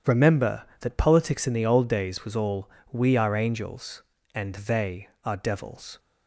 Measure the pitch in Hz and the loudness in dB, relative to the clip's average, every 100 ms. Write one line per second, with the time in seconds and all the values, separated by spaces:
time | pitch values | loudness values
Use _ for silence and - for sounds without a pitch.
0 | - 120 147 156 117 107 - _ 123 - | 2 4 6 6 0 -4 -12 _ -8 0
1 | - 165 - 143 - 113 113 123 120 107 | 4 4 4 -4 -2 0 2 2 2 -2
2 | 92 90 110 110 104 98 98 - _ 120 | -2 -8 -6 -4 -2 -4 -8 -20 _ 0
3 | 127 123 107 104 113 113 92 - - - | 2 4 2 0 0 -2 -6 -10 -14 -16
4 | _ _ _ 110 101 98 104 113 101 90 | _ _ _ -8 -8 -8 -2 -2 -2 -8
5 | - _ 117 98 120 101 110 - - - | -16 _ -8 -4 -4 -4 -8 -16 -18 -20
6 | _ _ | _ _